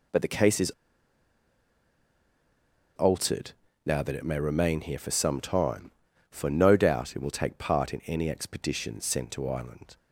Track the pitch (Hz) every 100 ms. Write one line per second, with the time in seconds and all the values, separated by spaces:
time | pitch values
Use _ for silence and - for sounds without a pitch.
0 | _ 87 87 - 107 - 87 - _ _
1 | _ _ _ _ _ _ _ _ _ _
2 | _ _ _ _ _ _ _ _ _ -
3 | 95 92 - - - - _ _ - 73
4 | 71 69 71 76 76 76 85 78 78 69
5 | - - 80 69 - 92 73 55 95 _
6 | _ _ _ - 73 76 92 101 95 64
7 | 62 - 69 - 64 - - 76 67 -
8 | - 82 80 - - - 76 69 - 53
9 | - 67 60 - 67 64 60 - - -
10 | _